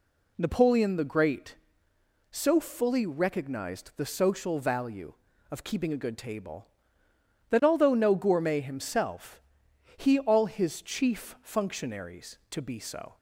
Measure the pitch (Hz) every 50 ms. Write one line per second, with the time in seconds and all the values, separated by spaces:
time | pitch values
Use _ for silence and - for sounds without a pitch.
0 | _ _ _ _ _ _ _ - 175 160 - - 247 247 240 233 214 196 190 165
1 | 151 135 - 160 156 156 127 - - - - _ _ _ _ _ _ _ _ _
2 | _ _ _ _ _ _ - - - 277 349 320 - - - - 240 240 254 262
3 | 226 175 135 143 180 190 - 185 143 139 131 110 95 90 92 - - - _ -
4 | 147 - - - 190 190 196 - - 190 165 147 127 135 123 123 123 120 107 95
5 | 85 - - _ _ _ _ _ _ _ 147 - _ - - 185 170 160 151 131
6 | - 120 113 - - 127 107 107 95 85 78 85 - _ _ _ _ _ _ _
7 | _ _ _ _ _ _ _ _ _ _ - 233 277 302 330 285 302 277 254 226
8 | 220 214 196 180 - 202 180 170 165 160 151 147 131 135 139 135 - - - 233
9 | 185 107 87 90 - - - - _ _ _ _ _ _ _ _ _ _ - -
10 | - 277 269 277 269 226 220 220 220 190 - - 190 160 - - _ - - -
11 | 269 254 220 - - - - _ _ - - 220 202 185 - - 160 127 107 98
12 | 92 85 87 87 - - - _ _ _ - 160 131 139 123 107 - - - -
13 | - - - _